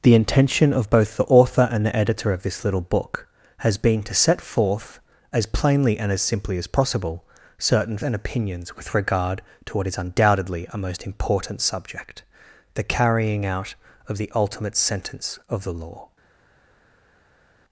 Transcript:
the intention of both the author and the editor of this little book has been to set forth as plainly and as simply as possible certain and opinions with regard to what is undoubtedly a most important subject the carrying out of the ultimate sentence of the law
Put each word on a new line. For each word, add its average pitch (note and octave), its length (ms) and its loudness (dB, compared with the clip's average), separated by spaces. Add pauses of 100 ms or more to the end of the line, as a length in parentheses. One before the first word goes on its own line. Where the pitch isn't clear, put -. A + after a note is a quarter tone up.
the A#2+ 120 10
intention C3+ 580 4
of B2 160 0
both A2 280 2
the - 80 0
author B2 460 6
and G#2+ 140 0
the G#2+ 100 0
editor G#2+ 380 0
of F2+ 80 -4
this - 240 -8
little F#2+ 160 0
book - 460 -4 (300)
has G#2+ 200 0
been A2 260 2
to G#2 120 -10
set - 260 2
forth - 580 -2 (320)
as A2+ 140 0
plainly C#3 540 2
and G#2 120 -2
as F#2+ 120 0
simply G2+ 340 -4
as F2 80 -4
possible F#2+ 580 -2 (360)
certain G#2+ 420 0
and C3 140 -2
opinions G2 600 -6
with - 200 -12
regard F#2+ 480 -2 (240)
to - 100 -8
what G2 100 -2
is F#2+ 120 -4
undoubtedly F#2 760 2
a A2 60 -8
most F#2 260 -6
important G2 560 -4
subject - 640 -8 (520)
the G#2+ 100 -4
carrying A2+ 600 0
out F#2+ 300 -6 (320)
of G#2+ 100 -6
the G#2 160 -6
ultimate G#2 440 -2
sentence - 720 -6
of F#2+ 160 -6
the F#2 80 -6
law E2 380 -12 (1600)